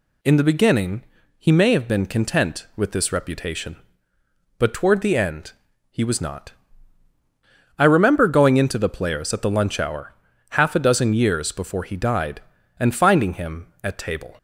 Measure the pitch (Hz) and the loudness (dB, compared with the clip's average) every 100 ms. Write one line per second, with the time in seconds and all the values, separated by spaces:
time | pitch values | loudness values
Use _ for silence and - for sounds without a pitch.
0 | _ _ 135 147 147 156 226 127 92 107 | _ _ 2 4 2 2 2 2 -2 -8
1 | - _ _ _ - 160 214 202 120 104 | -12 _ _ _ 2 4 4 2 0 -2
2 | 95 113 110 165 92 - - - 101 95 | 0 -2 -2 -2 -2 -6 -16 -6 -4 -2
3 | - 87 - 82 87 80 - 82 _ _ | -2 -4 -6 -8 -8 -8 -10 -14 _ _
4 | _ _ _ _ _ _ 117 - 185 202 | _ _ _ _ _ _ -2 0 0 2
5 | 208 143 92 78 - _ _ _ _ - | 0 0 -2 -6 -16 _ _ _ _ -6
6 | 117 117 78 71 - _ _ - - _ | -4 -4 -6 -10 -18 _ _ -20 -20 _
7 | _ _ _ _ _ _ _ - 147 160 | _ _ _ _ _ _ _ 2 4 6
8 | 214 294 220 147 139 131 135 120 104 - | 6 4 4 4 4 4 2 0 -2 -2
9 | 90 76 76 107 107 101 101 - 73 76 | -4 -4 -4 -4 -2 0 0 -2 -6 -6
10 | 71 _ _ _ _ - 156 170 127 123 | -12 _ _ _ _ 0 0 2 2 2
11 | 120 110 117 80 76 - 90 95 87 92 | 2 2 2 0 -6 -8 -6 -6 -6 -4
12 | 117 113 78 71 - _ _ _ 120 - | -2 -2 -4 -10 -20 _ _ _ -2 2
13 | 180 185 98 87 82 80 - _ 98 - | 2 4 0 -4 -8 -10 -14 _ -10 -8
14 | - 80 64 - | -8 -8 -10 -18